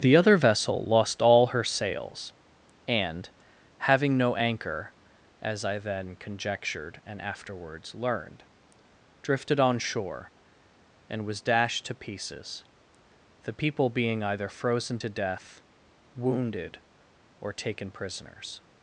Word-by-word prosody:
The 135 +2 +8
other 190 +6 +10
vessel 115 - +4
lost 110 0 +4
all 120 +1 +9
her 125 -1 0
sails, - - -3 0.5
and, 95 -7 -1 0.5
having 135 0 +4
no 125 -1 +3
anchor, 115 -1 -2 0.5
as 110 -2 -4
I 100 +1 -2
then 95 -3 -7
conjectured, 100 -1 -6
and - - -12
afterwards 85 -5 -10
learned, 120 -2 -5 0.8
drifted 140 +1 0
on 130 -2 +5
shore, 115 - -5 0.8
and 110 0 -6
was 105 0 -6
dashed 115 +2 +2
to - - -6
pieces, - - -10 0.8
the - - -7
people 150 -4 0
being 115 -3 0
either 100 0 -3
frozen 120 +2 -2
to 115 +1 -6
death, 100 -1 -6 0.5
wounded, 125 -2 -3 0.6
or - - -6
taken 100 -1 -7
prisoners. 95 -2 -10
115 Hz, 120 wpm, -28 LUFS, 100-125 Hz, 0.8 s, other